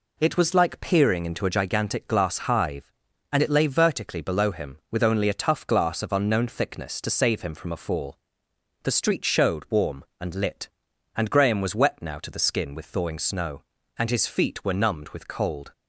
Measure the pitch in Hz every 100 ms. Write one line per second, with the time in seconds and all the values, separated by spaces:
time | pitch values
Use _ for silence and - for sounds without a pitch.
0 | _ _ 156 - 160 185 180 - - 170
1 | 131 90 85 82 95 98 95 107 104 123
2 | - 107 90 - - 117 82 71 _ _
3 | _ _ _ 143 135 147 156 135 165 -
4 | - 85 78 92 107 87 69 71 _ 113
5 | 113 110 104 98 - 151 - 107 82 -
6 | 101 98 104 110 120 - 113 - 64 -
7 | - - 123 110 85 78 87 82 - 87
8 | 69 - _ _ _ _ _ _ - -
9 | - - - - 123 78 - 107 87 69
10 | - _ 90 92 98 - - _ _ _
11 | _ - 107 143 135 104 95 104 139 -
12 | 82 76 - - - 101 73 71 - 98
13 | 85 78 - 95 82 71 _ _ _ -
14 | 113 120 - - 151 - 101 92 110 80
15 | 73 85 - - 98 73 71 _